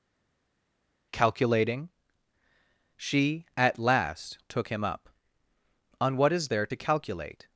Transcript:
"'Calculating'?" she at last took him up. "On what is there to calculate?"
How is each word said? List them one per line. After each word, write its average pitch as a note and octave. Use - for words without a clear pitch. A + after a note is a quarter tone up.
"'Calculating'?" A#2
she D3
at B2
last A2+
took -
him G#2+
up. F2
"On C3
what C#3+
is E3
there G#2+
to -
calculate?" G#2